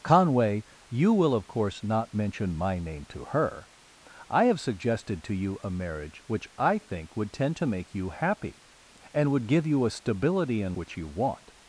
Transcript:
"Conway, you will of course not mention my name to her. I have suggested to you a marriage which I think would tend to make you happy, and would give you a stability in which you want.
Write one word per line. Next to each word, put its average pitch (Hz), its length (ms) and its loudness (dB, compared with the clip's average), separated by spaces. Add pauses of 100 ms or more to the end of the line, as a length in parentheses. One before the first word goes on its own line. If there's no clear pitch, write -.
"Conway, 123 600 6 (260)
you 165 240 4
will 160 220 4
of 101 120 0
course 104 360 -2
not 110 300 0
mention 101 420 -2
my 90 240 -2
name 80 260 -8
to - 200 -12
her. - 440 -2 (600)
I 180 160 4
have 233 140 2
suggested 110 640 -2
to - 100 -4
you 98 300 -2
a 104 60 -6
marriage 82 560 -6
which 110 220 -4 (100)
I 180 200 2
think - 380 -10
would 107 160 -4
tend 143 260 -2
to 170 100 -2
make 92 260 -4
you 92 160 -4
happy, 160 540 -4 (500)
and 147 160 2
would 139 160 2
give 151 220 2
you 143 180 4
a 110 60 2
stability 127 680 0
in 92 160 -2
which 85 200 -8
you 82 120 -6
want. 87 440 -4 (160)